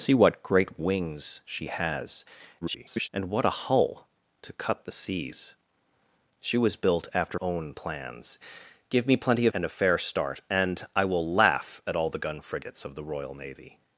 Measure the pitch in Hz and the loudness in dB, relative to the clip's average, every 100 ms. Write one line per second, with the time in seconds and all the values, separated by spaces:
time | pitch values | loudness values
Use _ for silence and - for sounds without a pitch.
0 | - 135 95 - - 95 95 - 85 95 | 4 8 8 6 2 2 2 -2 -2 0
1 | 82 73 - - - - 78 - 85 73 | -2 -4 -6 -8 -10 -10 -8 -4 -4 -4
2 | - - - - - _ 82 - - - | -4 -4 -6 -20 -20 _ -8 -8 -8 -6
3 | - 98 92 107 104 - - 127 76 - | -4 -6 -2 0 0 0 0 2 2 -2
4 | _ _ _ _ - - - 107 - - | _ _ _ _ -16 -6 -4 -4 -2 -4
5 | - 92 67 - - - _ _ _ _ | -2 -4 -4 -8 -12 -16 _ _ _ _
6 | _ _ _ _ - 120 113 - 98 85 | _ _ _ _ -2 2 2 2 2 2
7 | - 90 87 90 90 87 78 65 85 76 | 0 -2 -2 -4 -2 -4 -6 -8 -8 -8
8 | 64 60 - - - - - _ _ 123 | -10 -10 -10 -10 -14 -20 -20 _ _ 0
9 | 123 127 - 117 117 95 85 - 95 85 | 4 2 4 4 4 2 -4 2 4 4
10 | - 92 71 69 _ 95 92 90 - 98 | 0 -2 -2 -6 _ 0 2 -2 -2 0
11 | 98 90 82 90 107 69 - - - 82 | 2 2 2 4 4 4 -6 -10 -4 0
12 | 80 78 78 76 - 76 - - - 69 | -2 -2 -6 -8 -8 -8 -8 -8 -8 -8
13 | 76 73 67 69 69 65 64 _ _ | -8 -6 -6 -10 -12 -14 -20 _ _